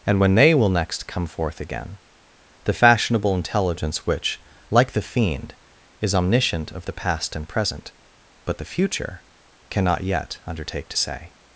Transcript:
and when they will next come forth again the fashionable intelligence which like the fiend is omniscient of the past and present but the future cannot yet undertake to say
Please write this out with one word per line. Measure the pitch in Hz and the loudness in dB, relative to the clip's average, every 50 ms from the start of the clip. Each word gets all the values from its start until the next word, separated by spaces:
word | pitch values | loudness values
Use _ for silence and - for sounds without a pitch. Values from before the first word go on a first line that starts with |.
| _ | _
and | 107 104 98 | 2 2 4
when | 98 95 95 | 4 6 6
they | 107 135 160 165 | 6 6 6 6
will | 139 113 98 | 4 4 4
next | 92 87 80 - - - - | 2 2 0 -2 -6 -10 -10
come | - - 90 87 | -6 -4 -4 -4
forth | 82 - - 80 76 76 - | -4 -4 -4 -4 -4 -4 -6
again | 76 - 62 57 - 95 98 - _ _ _ _ _ _ _ _ _ _ _ _ - | -10 -8 -8 -8 -8 -10 -14 -16 _ _ _ _ _ _ _ _ _ _ _ _ -4
the | - 98 | -4 2
fashionable | - 123 117 117 110 - - 120 107 104 101 95 | 6 6 6 6 6 2 0 0 2 2 2 0
intelligence | 90 82 - - 107 95 90 85 - - 78 - - - | 0 -2 0 0 0 0 0 0 -2 -4 -4 -4 -4 -2
which | - 80 67 - - - - - - - - - - | -2 -2 -2 -2 -6 -8 -8 -16 -20 -20 -20 -8 2
like | 104 117 127 - | 2 2 2 4
the | - 110 | 0 -4
fiend | - - - 127 113 90 73 - - 78 - _ _ _ _ _ _ _ _ _ | -4 -2 0 0 0 0 0 -4 -8 -12 -16 _ _ _ _ _ _ _ _ _
is | - 95 95 | -2 0 2
omniscient | 92 90 92 110 127 - - - 82 78 - | 2 4 4 4 2 2 0 -2 -4 -6 -6
of | - 90 - | -10 -8 -8
the | - | -8
past | - - - 95 82 80 - - - | -10 -4 -2 -2 -2 -2 -4 -8 -6
and | 80 76 - | -8 -8 -4
present | - 110 104 - - - - - _ _ _ - _ _ _ _ _ _ _ | -2 -2 -2 -2 -6 -8 -14 -16 _ _ _ -20 _ _ _ _ _ _ _
but | - - - | -4 -4 -4
the | 76 | -6
future | - - - 190 190 - - - - 90 - - _ _ _ _ _ _ _ _ _ | -6 -2 0 0 0 -2 -6 -6 -8 -10 -14 -18 _ _ _ _ _ _ _ _ _
cannot | - 104 92 90 - - | -2 0 2 2 0 0
yet | 92 92 95 78 - - - - _ | -2 -2 -2 -2 -4 -6 -14 -14 _
undertake | - 85 82 76 - - 76 71 _ | -10 -8 -8 -8 -8 -8 -8 -10 _
to | - | -4
say | - - - 69 - 85 90 _ _ _ _ _ | -4 -4 -4 -6 -12 -12 -18 _ _ _ _ _